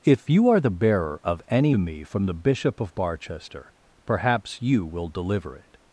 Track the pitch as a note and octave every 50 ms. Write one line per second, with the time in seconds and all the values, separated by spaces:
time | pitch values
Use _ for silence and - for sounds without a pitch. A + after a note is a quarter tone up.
0 | _ D#3 C#3 - - - D3+ G3+ A#3 B3 A#3 G3+ C3+ A#2 F#2 E2+ A2+ A2 G#2+ F#2+
1 | E2 D2+ D2 - - F2 F2 E2 - - - B2+ C#3+ D3+ C3+ G#2 F2+ E2+ D#2 D2+
2 | D2+ - - G2+ G2 F#2 F2 E2 E2+ C3+ C3+ - - C#3 - - A#2 F#2 _ -
3 | F#2 F2 E2+ D#2 - - E2+ D#2+ - - - C#2 - - _ _ _ _ _ _
4 | _ - A2+ F#2 G2 B2 A#2+ A2+ - - - - A#2 B2+ C#3 A2 E2+ D#2+ E2 F2
5 | E2+ E2 E2 F#2+ F2 F#2 G#2 G2+ D#2+ D2+ B1+ - _ _ - _ _ _